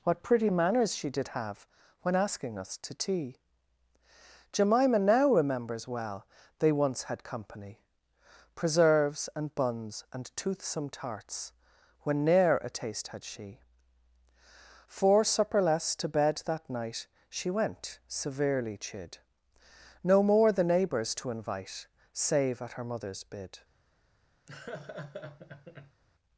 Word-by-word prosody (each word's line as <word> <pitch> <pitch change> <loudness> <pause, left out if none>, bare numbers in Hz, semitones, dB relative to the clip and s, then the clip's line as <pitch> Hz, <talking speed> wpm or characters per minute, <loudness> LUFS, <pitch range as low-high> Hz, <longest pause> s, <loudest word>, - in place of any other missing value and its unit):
What 175 0 0
pretty 235 -3 +4
manners 185 +4 +2
she 150 - -4
did 135 0 -4
have 110 -6 -8 0.3
When 180 +1 0
asking 180 - -1
us 95 0 -8
to - - -11
tea." 165 -10 -3 1.2
Jemima 230 +4 +4
now 235 +7 +5
remembers 120 - 0
well 110 -5 -7 0.3
They 155 - +4
once 145 -4 0
had 120 - -8
company, 105 -3 -12 0.7
Preserves 155 -3 +4
and 150 -1 -6
buns 115 -6 -3
and 125 -2 -11
toothsome 185 -6 -4
tarts - - -9 0.5
When 145 0 -1
ne'er 175 +1 +6
a 120 - -6
taste 115 -3 -6
had - - -13
she. 100 -2 -12 1.3
For, 200 +3 +5
supperless, 200 -7 +2
to 165 - -3
bed 150 -1 +1
that 160 -1 -5
night, 115 -2 -6 0.2
She 180 - -4
went, 215 +2 -4
severely 135 -7 -2
chid; 95 -4 -11 0.8
No 195 +2 +6
more 215 +2 +6
the 190 -2 +2
neighbours 175 -10 +1
to 130 - -6
invite, 105 -5 -8 0.3
Save 130 -4 +1
at 120 -1 -9
her 125 - -9
mother's 105 -5 -8
bid. 95 -3 -14
145 Hz, 120 wpm, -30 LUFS, 120-185 Hz, 1.3 s, ne'er